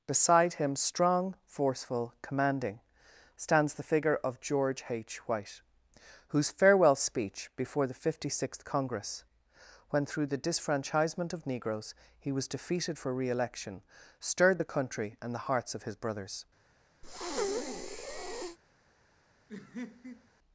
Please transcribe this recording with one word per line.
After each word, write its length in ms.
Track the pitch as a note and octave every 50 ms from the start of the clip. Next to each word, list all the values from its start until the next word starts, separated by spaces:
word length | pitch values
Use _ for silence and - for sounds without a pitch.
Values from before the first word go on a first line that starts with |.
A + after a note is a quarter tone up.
| _
Beside 480 | - C#3 - - - E3+ E3+ E3+ F3 -
him 200 | - D3+ C#3 C#3
strong, 600 | C#3 - - - - F3 F3 F3+ F3+ F#3 F#3+ F#3 _ _
forceful, 680 | _ - - C#3+ C3+ B2+ - - - B2+ A#2+ A#2 A#2 - _ -
commanding, 580 | - C#3 C3+ C#3 C#3 C#3 C3+ B2+ G#2 G2+ A#2+ _ _ _ _ _ - - - - - _
stands 380 | - - - E3 D#3 D3+ D3 -
the 80 | - C#3+
figure 320 | - D#3+ D#3 C#3+ D#3 C#3+ - -
of 160 | C3 A#2+ -
George 460 | - - D3 C#3 C3+ C3+ C3 - - -
H. 300 | B2 A2+ A2 - - - -
White, 340 | - A2+ G#2+ G2 - - - _ _ _ _ _ _ _ - - - - - _ _
whose 200 | - D3 D3 -
farewell 460 | - - G3 G3 G3+ F#3+ F3 D3+ C#3
speech 560 | - - - _ C#3 G#2+ G2 - - - - _
before 300 | - C3 - - D3 C#3
the 80 | B2 B2+
Fifty 360 | - - D#3+ D#3 - - C#3+
sixth 340 | - - - B2+ - - -
Congress, 600 | - - C#3+ C3+ B2+ B2 G2+ - - - - - _ _ _ _ _ _ - - - - - _ _
when 160 | - D3 C#3+
through 200 | - - D#3 D3
the 140 | C#3 C#3+ C3
disfranchisement 920 | - E3 E3 - - - D3+ C#3 C#3 - - D#3 D#3 E3 - - F3 E3 F3+
of 120 | E3 -
Negroes 480 | C#3+ C3 A#2 - A2+ G#2+ G#2+ A2 - - _ - - _ _
he 120 | - C#3+
was 160 | C3+ C3+ C3
defeated 500 | - - B2+ - - F3 F3+ - - D#3
for 160 | - - C#3 B2+
re 160 | B2+ C3 B2
election, 540 | B2 B2 B2 A2+ - - - A2 F#2+ F#2+ _ _ - - - - _ _
stirred 400 | - - - - F3 F#3 F#3+
the 80 | E3 D#3+
country 520 | - - D3+ C3 A#2 - - A2 G#2 A2+ _
and 140 | A#2 A#2+ A#2+
the 160 | A#2 - -
hearts 240 | C3+ A#2+ - - -
of 80 | A2 -
his 140 | A#2 G2+
brothers. 480 | _ - A2+ G#2+ G#2 F#2+ G2 - - - _ _ _ _ _ _ _ _ _ _ _ - - - - E4+ F4 D4 - G#4 G4 G4+ A#4 C#5 - B3 - - - - - - - - - F#4+ G4 A4+ A#4+ - F4 E4+ _ _ _ _ _ _ _ _ _ _ _ _ _ _ _ _ _ _ _ G#3+ - C#3 - - A#3 B3 A3+ - - - B3+ A#3+ - _ _ _ _ _ _